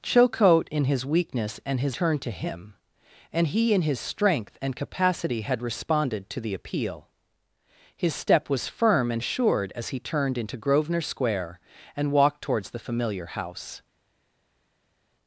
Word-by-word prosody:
Chilcote 215 -9 +6
in 150 -2 0
his 130 -2 0
weakness 130 -9 -1
and 135 -2 -2
his 135 -1 -1
turned 155 +1 0
to 120 - -4
him; 95 +1 -7 0.6
and 170 0 +1
he 225 +6 +3
in 190 - +3
his 145 -6 -1
strength 175 - 0
and 135 -2 -3
capacity 160 -7 0
had 125 +1 -2
responded 120 -3 -1
to - - -5
the 110 -4 -4
appeal. 95 - -5 0.9
His 170 -3 0
step 155 - +3
was 135 -4 0
firm 195 - +3
and 115 0 -2
assured 115 - +1
as 120 - -5
he 130 - -5
turned 140 -5 -1
into 120 +2 -4
Grosvenor 150 +8 +2
Square 100 - -3 0.3
and 145 0 -1
walked 145 +1 +4
towards 115 -8 -2
the 120 - -7
familiar 115 -8 -3
house. 90 -1 -8
135 Hz, 155 wpm, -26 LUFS, 115-160 Hz, 0.9 s, Chilcote